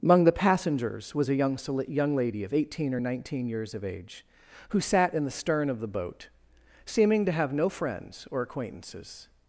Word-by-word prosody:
Among 180 Hz, +1 st, +8 dB
the 170 Hz, -, +9 dB
passengers 165 Hz, -, +1 dB
was 145 Hz, -3 st, 0 dB
a 140 Hz, -, +3 dB
young 135 Hz, -1 st, +1 dB, 0.3 s
young 145 Hz, 0 st, +1 dB
lady 120 Hz, -5 st, -1 dB
of 100 Hz, -, -5 dB
eighteen 150 Hz, -2 st, -1 dB
or -, -, -1 dB
nineteen 125 Hz, +1 st, -4 dB
years 110 Hz, -2 st, -5 dB
of 105 Hz, -2 st, -8 dB
age, 90 Hz, -2 st, -10 dB, 0.5 s
who 205 Hz, -, +2 dB
sat 180 Hz, -1 st, +4 dB
in 155 Hz, -3 st, 0 dB
the -, -, -4 dB
stern 150 Hz, +1 st, 0 dB
of 125 Hz, -5 st, -3 dB
the 115 Hz, -, -5 dB
boat, 95 Hz, -4 st, -7 dB, 0.6 s
seeming 215 Hz, -1 st, +4 dB
to 185 Hz, -, +2 dB
have 155 Hz, -4 st, 0 dB
no 155 Hz, +5 st, +2 dB
friends 195 Hz, -, -7 dB
or -, -, -2 dB
acquaintances. -, -, -9 dB
145 Hz, 190 wpm, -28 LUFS, 120-170 Hz, 0.6 s, the